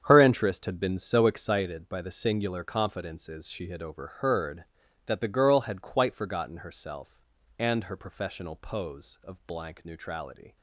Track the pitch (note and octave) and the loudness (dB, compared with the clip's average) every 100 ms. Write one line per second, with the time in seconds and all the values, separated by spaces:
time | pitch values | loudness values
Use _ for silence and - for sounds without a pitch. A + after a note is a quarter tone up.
0 | - D3 C3+ A#2+ G#2 F#2 - F2+ F#2+ F#2+ | 10 10 10 8 0 0 -6 -2 -2 -2
1 | - A#2+ A2+ - - G2+ F#2 D#2+ F2 F#2+ | 2 6 6 4 -2 0 -2 -6 -8 -8
2 | F2+ - A#2 G#2+ G2+ F2+ F2 A2+ G#2+ G2 | -6 -2 0 0 -2 -6 -4 -2 -2 -2
3 | E2+ E2 - D#2+ - - F2 F2 E2 D2+ | -10 -12 -12 -12 -10 -10 -10 -8 -10 -10
4 | C#2 - C3+ A2+ D2+ D#2 - _ _ _ | -14 -4 0 0 0 -8 -16 _ _ _
5 | - G#2+ A2 A2 C#3 C#3 A#2 F#2+ - C3+ | -6 -4 -2 2 4 4 2 -8 -2 0
6 | B2+ - G2 F#2 C2 E2 F2 - D#2+ D2 | 0 0 -6 -4 -6 -10 -12 -12 -10 -12
7 | C2+ _ _ _ _ - A#2 A#2 G2 F#2+ | -14 _ _ _ _ -4 0 0 -4 -10
8 | F#2 - F#2+ - E2+ D#2 - G#2+ E2+ C#2+ | -12 -8 -8 -6 -10 -10 -8 -6 -6 -8
9 | - - - F#2 - E2 E2 D#2+ E2 E2 | -14 -16 -16 -16 -10 -10 -10 -12 -14 -12
10 | - E2 C#2+ C2+ G1+ _ | -8 -8 -8 -12 -20 _